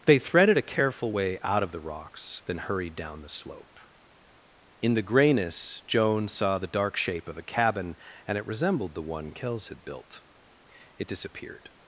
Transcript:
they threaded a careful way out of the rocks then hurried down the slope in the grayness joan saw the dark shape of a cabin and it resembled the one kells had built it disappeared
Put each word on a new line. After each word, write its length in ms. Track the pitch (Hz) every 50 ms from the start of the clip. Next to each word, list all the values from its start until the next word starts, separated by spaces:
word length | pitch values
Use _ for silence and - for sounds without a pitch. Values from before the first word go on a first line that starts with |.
| -
they 100 | - 151
threaded 400 | 127 - - - 170 190 214 202
a 60 | 147 -
careful 500 | - - - 139 135 123 - 131 113
way 280 | 107 101 98 92 92 90 -
out 200 | - 101 104 101
of 100 | 87 82
the 60 | 82
rocks 600 | 76 78 76 78 78 - - - - - - - -
then 140 | - 87 80
hurried 360 | - - 101 95 90 87 80
down 260 | - 82 78 76 78
the 80 | 73 71
slope 500 | - - - 67 71 73 - - - - - - _ - - _ - - - - - - _ _ _ - - - - -
in 120 | - 117 120
the 80 | 113
grayness 800 | 101 92 113 135 143 151 143 113 92 82 - - - - - - -
joan 420 | - - 117 110 110 107 107 107 101
saw 280 | - - 107 98 95
the 100 | 92 95
dark 280 | 87 - 101 101 101 -
shape 320 | - - - 90 82 -
of 100 | - 78
a 60 | 82 -
cabin 540 | - - 117 117 113 104 104 90 87 80 - - - - - -
and 120 | - 101
it 100 | 101 107
resembled 480 | 110 110 110 156 190 196 139 101 82 76
the 80 | 90 78
one 300 | 78 82 78 78 76 -
kells 340 | - - 123 120 110 -
had 160 | - 69 64 -
built 400 | - 71 64 - _ - - - - - - _ _ - - - - - - - - -
it 100 | - 90
disappeared 640 | - 98 - - - - - - - - - - - - - -